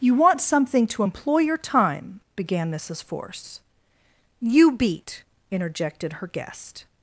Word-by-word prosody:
"You 250 0 +5
want 345 +5 +6
something 270 -5 +3
to 225 -1 -2
employ 290 - 0
your 320 0 +1
time" 205 -8 0 0.2
began 175 -3 -3
Missus 155 +1 -8
Force. - - -12 0.8
"You 295 +8 +6
beat!" 235 - -4 0.3
interjected 165 -2 -6
her 185 - -8
guest. - - -12
220 Hz, 130 wpm, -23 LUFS, 170-285 Hz, 0.8 s, want